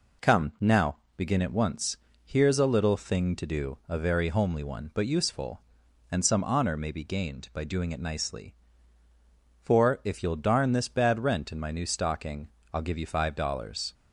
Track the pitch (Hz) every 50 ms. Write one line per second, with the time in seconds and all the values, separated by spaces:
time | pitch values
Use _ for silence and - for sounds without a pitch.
0 | _ _ _ _ - 139 120 90 78 71 - _ 101 107 113 104 85 73 - _
1 | _ _ _ - 92 82 98 92 90 73 65 107 117 85 - - - - - _
2 | _ _ _ _ _ - - 131 143 139 135 139 139 135 123 107 101 104 101 -
3 | - - 95 92 90 90 87 - 85 78 80 73 69 69 65 - _ - 85 80
4 | 78 87 85 85 85 82 78 110 104 92 82 76 71 69 65 55 73 78 _ 104
5 | 104 123 151 175 - - - - 67 60 - - _ _ _ _ _ _ _ _
6 | _ _ 87 92 90 - 113 98 - - 120 143 135 98 78 76 78 76 71 78
7 | 76 - 92 95 92 76 69 64 - - _ 78 78 69 95 92 87 85 80 62
8 | 85 82 78 76 - - - 55 50 - _ _ _ _ _ _ _ _ _ _
9 | _ _ _ _ _ _ _ _ _ _ _ _ _ - 123 113 117 123 135 -
10 | _ 104 92 - - 87 82 78 - 104 110 131 139 131 123 123 120 - _ 123
11 | 120 120 117 110 117 139 120 80 71 - 80 80 78 76 80 82 87 - - -
12 | 92 82 78 - - 78 73 73 73 - _ _ _ _ - 82 80 87 87 82
13 | 80 - - 82 78 80 73 78 76 73 69 65 55 53 53 - - - - _
14 | _ _